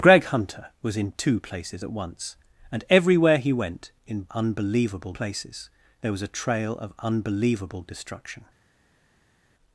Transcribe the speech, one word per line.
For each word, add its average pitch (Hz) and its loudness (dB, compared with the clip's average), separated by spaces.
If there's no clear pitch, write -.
Greg 185 10
Hunter - -6
was 107 -4
in 101 -2
two 120 0
places 92 -10
at - -10
once, 98 -10
and 113 -6
everywhere 170 6
he 131 0
went... 92 -4
in 101 -6
unbelievable 107 -2
places... - -10
there 113 -2
was 98 -4
a 101 -8
trail 110 -2
of 104 -12
unbelievable 107 -2
destruction. - -16